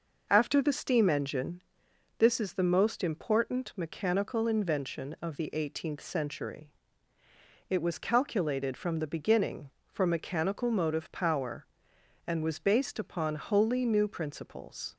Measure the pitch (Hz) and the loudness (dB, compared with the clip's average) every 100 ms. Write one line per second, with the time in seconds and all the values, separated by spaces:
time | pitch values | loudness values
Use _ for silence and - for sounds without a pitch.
0 | _ _ _ 202 240 285 277 277 - 247 | _ _ _ 4 6 4 2 -2 2 4
1 | 196 147 139 131 151 180 _ _ _ _ | 6 4 0 -2 -4 -8 _ _ _ _
2 | _ _ 226 - 202 - 180 180 220 - | _ _ 4 4 -4 0 2 4 2 0
3 | 170 156 - 220 - 254 247 - 165 - | -4 -4 0 0 0 -4 -6 -8 -8 -4
4 | 185 180 202 226 226 220 180 147 135 - | 0 0 0 -2 0 0 0 -2 -2 -8
5 | 135 160 170 147 156 156 147 - 160 147 | -8 -6 -6 -4 -4 -2 -4 -4 -6 -6
6 | - 170 147 - 113 - 147 _ _ _ | -4 -4 -4 -4 -8 -8 -16 _ _ _
7 | _ _ _ - - _ _ 185 170 - | _ _ _ -20 -20 _ _ -2 -2 -4
8 | - 240 277 214 156 139 135 131 175 165 | 0 2 2 -2 0 0 -2 -4 -2 -2
9 | 151 160 175 226 143 113 139 _ _ - | -2 -2 2 2 2 -4 -12 _ _ 0
10 | 180 170 - 175 170 202 240 220 160 160 | 0 0 -2 -2 -2 -2 -2 0 0 -2
11 | - - 170 151 127 120 - _ _ _ | -6 -4 0 0 -2 -8 -14 _ _ _
12 | _ _ - 165 160 151 196 220 277 - | _ _ -4 -2 -2 0 2 2 0 -6
13 | 190 - 156 151 - 202 220 254 247 214 | -6 -2 -2 -4 0 2 4 2 2 2
14 | 208 - 151 - 120 - - - - | 2 -2 -6 -6 -12 -12 -12 -12 -12